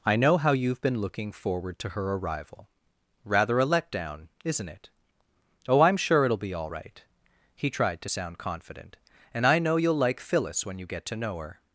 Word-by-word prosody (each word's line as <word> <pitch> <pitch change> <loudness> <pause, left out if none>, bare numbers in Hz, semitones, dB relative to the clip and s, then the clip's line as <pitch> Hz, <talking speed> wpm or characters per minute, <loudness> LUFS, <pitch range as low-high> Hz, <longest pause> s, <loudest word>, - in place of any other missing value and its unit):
"I 105 -2 +4
know 145 +10 +6
how 155 -3 +3
you've 125 -2 0
been 130 -4 0
looking 105 +1 -6
forward 90 -2 -5
to - - -6
her 100 -1 -4
arrival. 90 -5 -7 0.6
Rather 120 +1 +3
a 130 - +5
letdown, 85 - -2
isn't 150 - -3
it?" - - -19 0.8
"Oh, 130 +3 +6
I'm 180 +5 +7
sure 160 -6 +4
it'll 115 -3 +1
be 100 -2 -7
all 80 -2 -6
right." - - -12 0.5
He - - -2
tried - - -1
to - - -9
sound 85 -3 -5
confident. - - -10 0.3
"And 115 +2 0
I 155 - +7
know 165 -1 +2
you'll 165 0 +3
like 130 -4 +1
Phyllis - - -1
when 95 0 -9
you 90 - -11
get - - -9
to 115 - -5
know 110 -5 -5
her." 75 -1 -12
115 Hz, 200 wpm, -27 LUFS, 95-145 Hz, 0.8 s, I'm